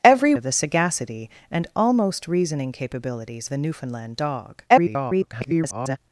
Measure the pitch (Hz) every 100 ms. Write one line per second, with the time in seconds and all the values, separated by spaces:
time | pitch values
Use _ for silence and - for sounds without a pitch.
0 | 233 262 285 277 131 - 147 165 175 -
1 | 120 110 110 - _ 170 170 - 226 247
2 | 196 - - 180 175 147 131 123 127 127
3 | 127 120 113 117 - 139 156 156 127 120
4 | 113 113 147 131 104 - _ 247 170 123
5 | 131 190 - 117 123 165 160 101 135 135
6 | _